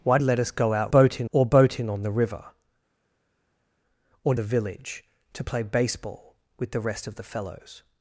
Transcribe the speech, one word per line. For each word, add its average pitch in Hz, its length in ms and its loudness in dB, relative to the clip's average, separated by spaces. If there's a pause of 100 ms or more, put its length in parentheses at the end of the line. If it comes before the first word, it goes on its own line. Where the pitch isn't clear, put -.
Why 127 160 4
let 127 200 2
us 117 120 -2
go 110 220 0
out 107 200 -2
boating, 131 440 4
or 131 160 4
boating 127 420 4
on 101 140 -6
the 104 80 -4
river, 113 340 -2 (1800)
or 135 120 0
the 113 100 0
village 104 640 -6 (280)
to - 100 -10
play 120 200 -4
baseball 117 720 -4 (240)
with 117 120 -6
the 117 100 -4
rest 107 260 -6
of 104 80 -12
the 113 80 -14
fellows? - 600 -12 (180)